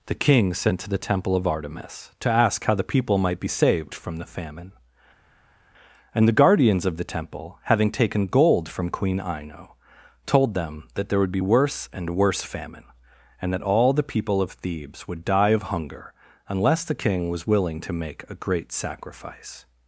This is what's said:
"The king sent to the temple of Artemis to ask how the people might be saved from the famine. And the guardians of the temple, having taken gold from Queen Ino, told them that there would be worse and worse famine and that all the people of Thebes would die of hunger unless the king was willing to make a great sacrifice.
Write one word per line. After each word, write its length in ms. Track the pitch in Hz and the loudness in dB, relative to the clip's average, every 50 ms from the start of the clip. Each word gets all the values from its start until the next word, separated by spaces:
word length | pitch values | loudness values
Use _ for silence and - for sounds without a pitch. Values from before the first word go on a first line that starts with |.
| _ | _
"The 80 | - - | -4 -4
king 380 | - - - 139 127 104 92 90 | 0 4 4 6 6 4 2 0
sent 260 | - - 110 92 90 | 0 0 0 0 0
to 80 | - 104 | -4 -4
the 80 | 101 | -4
temple 380 | 95 - - 101 95 - 98 95 | -4 -2 -2 -2 -2 0 0 0
of 100 | 92 92 | 2 2
Artemis 640 | 90 78 80 76 80 78 82 - - - - - - _ _ | 0 -2 -2 -4 -8 -10 -10 -12 -14 -16 -18 -20 -20 _ _
to 80 | - 123 | -4 2
ask 360 | 113 117 120 104 - - - | 4 4 4 4 2 0 0
how 80 | - 107 | 0 0
the 100 | 98 95 | 0 -2
people 360 | - - 131 123 - 101 95 | 0 0 0 2 2 2 2
might 200 | 95 90 90 - | 2 0 0 -2
be 80 | - | -4
saved 460 | 101 - - 151 135 101 82 78 - - | -6 0 2 2 4 4 2 -2 -8 -14
from 240 | - - 90 82 | -10 -10 -8 -8
the 80 | 82 82 | -8 -10
famine. 480 | - - - 85 78 76 82 92 92 - _ _ _ _ _ _ _ _ _ _ _ _ _ _ _ _ _ _ _ _ - - _ _ _ _ _ _ | -10 -10 -10 -10 -10 -12 -14 -16 -16 -18 _ _ _ _ _ _ _ _ _ _ _ _ _ _ _ _ _ _ _ _ -20 -20 _ _ _ _ _ _
And 120 | 117 110 | 4 4
the 60 | 113 110 | 6 8
guardians 520 | 123 139 170 202 180 131 110 98 90 85 | 6 6 6 6 6 6 4 4 4 0
of 120 | 95 82 | -2 -4
the 80 | 82 82 | -4 -8
temple, 540 | - - 85 80 - - 76 78 82 - _ _ | -6 -6 -6 -6 -6 -12 -12 -12 -14 -16 _ _
having 260 | - 117 104 107 104 | 0 2 4 4 0
taken 360 | 107 - 120 104 - 107 98 | 2 0 0 0 2 -2 -2
gold 420 | 92 - 135 147 - 127 90 82 - | 2 2 4 4 4 4 2 0 -4
from 200 | - - 90 85 | -6 -6 -4 -4
Queen 300 | - - 98 95 92 98 | -4 -2 -2 -2 -2 -2
Ino, 560 | 98 92 82 76 76 76 76 - 90 - - _ _ _ - - - - _ _ _ | -4 -6 -8 -8 -10 -14 -16 -18 -20 -20 -20 _ _ _ -20 -20 -20 -20 _ _ _
told 300 | - - 139 135 120 98 | 2 4 4 4 4 0
them 320 | 92 82 80 78 78 - _ _ | -2 -2 -2 -6 -10 -12 _ _
that 140 | 98 95 - | -6 -4 0
there 100 | 107 98 | 2 2
would 140 | 98 92 90 | 2 2 0
be 80 | 95 | -2
worse 500 | 92 95 110 127 143 143 - - - - | 2 4 4 4 4 2 -2 -10 -12 -10
and 220 | - 98 87 82 85 | -10 -8 -6 -4 0
worse 280 | 92 101 101 92 - | 2 2 2 2 -2
famine 420 | - - - 87 78 - - - - _ _ _ _ _ _ _ _ _ _ _ | -8 -8 -10 -10 -10 -12 -14 -18 -20 _ _ _ _ _ _ _ _ _ _ _
and 140 | - 92 92 | -4 -4 -2
that 80 | 90 | -2
all 320 | - 98 98 110 120 131 139 | 0 2 2 4 4 4 2
the 80 | 147 | 0
people 400 | - - - 110 107 - 101 95 | -2 -2 -4 -4 -2 0 0 0
of 100 | 95 87 | 0 -2
Thebes 540 | - _ - 92 85 78 73 69 - - - | -4 _ -6 -6 -6 -6 -8 -12 -14 -16 -10
would 180 | - 87 82 82 | -10 -10 -6 -2
die 240 | - 95 98 104 104 | 0 2 4 4 4
of 140 | 110 107 | 2 2
hunger 500 | 90 - 101 82 78 71 - - - - _ _ _ _ _ _ _ | 0 -4 -6 -6 -6 -8 -12 -14 -16 -20 _ _ _ _ _ _ _
unless 380 | - 101 95 98 131 160 165 - | -6 -2 0 2 2 2 0 -2
the 100 | - 147 | -6 -8
king 360 | - - 110 95 90 87 85 | -2 -2 -2 0 0 -2 -2
was 160 | 87 82 - | -4 -4 0
willing 340 | 110 107 104 92 82 78 80 | 2 2 2 2 0 -4 -6
to 140 | 82 - 87 | -6 -6 -6
make 320 | 82 80 78 - - - - | -6 -6 -8 -10 -14 -14 -16
a 60 | 95 | -14
great 380 | - - 104 92 85 - _ - | -8 -4 -2 -2 -2 -4 _ -10
sacrifice. 920 | - - 80 76 - - - - - - - - - - - - - _ _ _ _ _ | -8 -8 -8 -8 -10 -12 -16 -16 -14 -16 -16 -16 -16 -18 -20 -20 -20 _ _ _ _ _